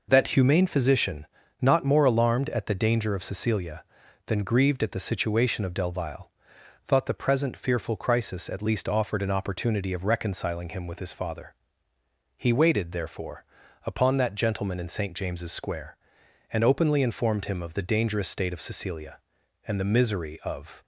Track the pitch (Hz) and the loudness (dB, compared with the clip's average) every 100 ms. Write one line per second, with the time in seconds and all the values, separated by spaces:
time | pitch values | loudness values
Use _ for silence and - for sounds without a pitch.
0 | - 131 131 139 127 160 185 143 123 131 | 6 4 6 4 6 4 4 2 4 2
1 | - 78 76 _ _ _ 127 160 139 147 | 0 -4 -12 _ _ _ 2 4 4 4
2 | 139 113 117 120 139 113 - 98 110 113 | 6 4 2 2 0 -4 -2 0 2 2
3 | 107 98 - - 131 107 87 78 _ _ | 0 -2 -2 0 0 0 -4 -10 _ _
4 | - _ - 107 98 120 139 135 107 95 | -20 _ -2 -2 2 4 4 2 -2 -2
5 | - 110 110 107 123 - 95 90 90 90 | -2 -2 0 2 0 0 -4 -2 -2 -4
6 | 80 71 - _ _ - - _ - 135 | -6 -8 -16 _ _ -20 -20 _ 0 2
7 | - 113 - 135 135 - - 123 - 110 | 2 -2 0 0 0 -4 0 0 0 -4
8 | - 120 110 90 - 98 107 110 - 107 | 2 0 0 -4 -4 -2 0 0 0 0
9 | 107 101 98 98 98 95 117 107 95 90 | 0 -2 0 0 -2 -2 0 0 -2 -2
10 | 95 113 107 92 87 85 87 95 87 85 | 0 0 0 -2 -2 -4 -6 -6 -8 -6
11 | 92 - 87 82 78 _ _ _ _ _ | -8 -6 -6 -6 -12 _ _ _ _ _
12 | _ _ _ _ 123 120 165 120 85 87 | _ _ _ _ 0 4 4 2 -2 -4
13 | 80 - 80 73 _ _ - _ - - | -6 -8 -10 -10 _ _ -20 _ -8 0
14 | 127 135 123 101 113 110 101 90 87 - | 2 2 -2 0 -2 0 -4 -4 -4 -4
15 | 101 85 92 87 87 - - 82 73 - | -4 -4 -4 -4 -4 -4 -4 -8 -10 -18
16 | _ _ _ _ _ 110 117 - 160 147 | _ _ _ _ _ 2 2 4 2 2
17 | 127 - 113 104 - 92 85 98 90 107 | 0 0 0 0 -2 -4 -4 -6 -2 0
18 | 113 104 95 - 92 87 - - 95 82 | 0 0 -2 -2 -4 -2 -4 -2 -4 -6
19 | 76 - _ _ _ _ - 101 95 113 | -10 -16 _ _ _ _ -6 -2 2 2
20 | 120 98 78 78 92 73 73 - | 2 0 -4 -8 -6 -8 -10 -18